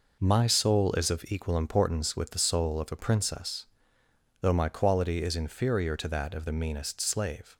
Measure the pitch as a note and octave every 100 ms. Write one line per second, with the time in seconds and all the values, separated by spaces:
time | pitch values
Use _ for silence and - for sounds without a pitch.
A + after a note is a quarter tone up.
0 | _ _ F#2+ G#2+ A#2 - A2 G#2 F#2+ -
1 | E2+ E2+ - G2 - E2+ D#2+ G2+ F2+ E2
2 | D#2 - E2 - - F2 E2 D#2 D#2+ -
3 | - A2 - - - - - _ _ _
4 | _ _ _ _ F#2+ F2 D#2+ - G2+ F#2
5 | F2 E2+ E2 E2+ D#2 - B2+ A2 E2 D#2
6 | D#2+ D#2 D2 D#2 D#2+ D#2 D#2+ D2 - -
7 | - - G2+ D2 -